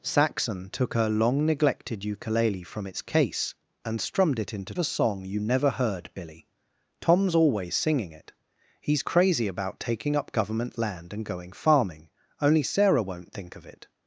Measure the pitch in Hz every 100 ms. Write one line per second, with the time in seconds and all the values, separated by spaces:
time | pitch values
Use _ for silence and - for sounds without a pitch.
0 | - 147 156 - - 95 98 - 127 117
1 | 110 107 113 139 156 147 147 - - 107
2 | 104 104 - 113 117 95 90 110 95 -
3 | - 160 117 - - - _ _ 113 113
4 | - - 180 113 101 101 95 135 165 -
5 | 123 98 95 104 107 127 139 - 120 92
6 | - - 82 80 _ _ _ _ _ _
7 | - 180 196 165 160 107 90 - 156 147
8 | 90 76 - _ _ _ _ _ - 147
9 | - 175 190 135 107 92 95 - - 117
10 | 147 147 - 117 101 110 123 - 110 87
11 | 85 104 107 90 90 - 156 147 98 78
12 | 82 _ _ _ 147 156 135 - 202 139
13 | 98 90 87 - 87 95 78 - - _